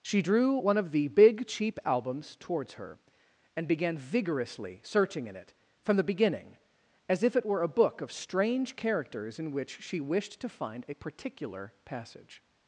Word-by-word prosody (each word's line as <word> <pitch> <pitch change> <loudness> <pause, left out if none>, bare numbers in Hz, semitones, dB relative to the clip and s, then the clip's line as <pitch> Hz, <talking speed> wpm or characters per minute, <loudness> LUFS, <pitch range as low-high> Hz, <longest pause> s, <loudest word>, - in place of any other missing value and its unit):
She 205 -2 +2
drew 235 +9 +4
one 205 -5 +3
of 195 -7 0
the 150 -1 +2
big 220 - +8
cheap 220 0 -3
albums 130 +4 -2
towards 160 -7 -5
her, - - -14 0.6
and 165 0 -4
began 170 0 0
vigorously 135 - -3
searching 195 - 0
in 100 - -14
it 95 - -17 0.3
from 210 -1 +2
the 190 - +4
beginning, 200 +3 0 0.5
as 185 +3 +1
if 245 +2 +4
it 250 -3 +3
were 200 -5 0
a - - +2
book 230 +8 +3
of - - -8
strange 245 +7 -1
characters 150 - -4
in 160 -1 -6
which 140 -2 -6
she 180 - -5
wished 195 +8 -3
to 250 - -6
find 120 - -9
a 145 - -9
particular 140 - -10
passage. 120 -1 -13
175 Hz, 175 wpm, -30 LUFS, 140-215 Hz, 0.6 s, big